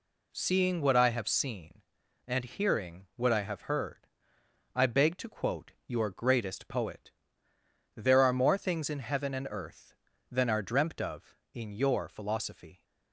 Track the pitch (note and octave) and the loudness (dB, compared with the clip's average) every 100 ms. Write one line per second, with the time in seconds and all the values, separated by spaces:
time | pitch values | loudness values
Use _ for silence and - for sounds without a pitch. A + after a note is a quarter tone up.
0 | _ _ _ - - F#3 F#3 F3 C#3 B2 | _ _ _ -8 0 2 2 2 4 6
1 | B2 A#2 G#2 - C#3 G#2 D#2+ - _ _ | 4 2 -2 -2 -4 -6 -14 -20 _ _
2 | _ _ - B2+ A#2+ - G3+ B2+ F2+ F2 | _ _ -6 -4 -4 -2 0 0 -2 -12
3 | F#2+ - B2 A2 G2+ G2+ - D3 G2 - | -18 -2 2 2 0 -8 -4 -4 -4 -10
4 | _ _ _ _ _ _ _ B2 C3 A#2+ | _ _ _ _ _ _ _ 0 2 4
5 | D#3 F3 A3 - A#2 E2+ - _ - A#2 | 2 0 -12 -4 -2 -2 -10 _ -4 -2
6 | G#2+ - A#2+ C3 G2 - - B2 G#2 - | -2 -2 0 2 0 -8 -6 -4 -4 -8
7 | - _ _ _ _ _ _ _ _ - | -20 _ _ _ _ _ _ _ _ -2
8 | G#2+ C3 C3 B2+ C3 G3 - E3 D3+ D3 | 4 6 6 4 2 2 0 -2 -4 -6
9 | A2 C#3 C#3 C3+ C3+ G#2 E2 - - _ | -4 -2 -2 -4 -4 -6 -8 -14 -20 _
10 | _ _ _ B2 B2 A2 G2 B2 D#3+ - | _ _ _ 0 2 0 0 0 0 -2
11 | F#2 - _ _ _ A#2+ A2 G#2 C3+ A2+ | -6 -6 _ _ _ -10 -8 0 2 2
12 | E2+ - G2+ A2+ - F#2 E2 F2+ _ _ | -2 -6 -4 -2 -4 -10 -18 -20 _ _
13 | _ | _